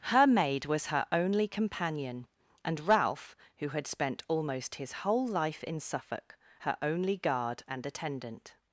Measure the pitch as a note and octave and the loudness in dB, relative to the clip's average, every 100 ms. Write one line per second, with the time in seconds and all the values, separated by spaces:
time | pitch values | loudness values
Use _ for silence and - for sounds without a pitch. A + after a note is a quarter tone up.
0 | - A#3+ C#4+ A3+ D3 C#3 C#3+ D3+ - D3 | 4 6 8 6 4 0 0 -2 2 0
1 | - E3 F3+ G3+ G#3+ - G#3+ - E3+ D3+ | 2 2 2 2 0 0 -2 -2 -4 -2
2 | C3 B2 B2 _ _ _ - D#3 D#3 G#3+ | -6 -8 -12 _ _ _ -6 -2 4 6
3 | A#2+ C#3 - - - _ D3 C3+ C#3 - | 6 0 -10 -20 -20 _ -4 -4 -6 -2
4 | C#3+ A#2 - D#3+ D3+ C3 - - C3+ - | -2 -2 -2 -2 0 -4 -6 -10 -10 -4
5 | G3 A#3 B3+ F#3+ D#3+ - - D#3+ - C3+ | 0 2 2 0 -2 -4 -6 -6 -4 -6
6 | - - _ - - - C#3+ - D3 E3 | -4 -10 _ -20 -20 -6 -4 -2 -2 0
7 | F#3 G3 D#3+ B2+ A#2+ A#2+ - C3 C3+ - | -2 0 0 0 -2 -6 -8 -8 -6 -6
8 | D#3 C3+ A#2+ A2+ - - _ | -6 -6 -8 -12 -16 -20 _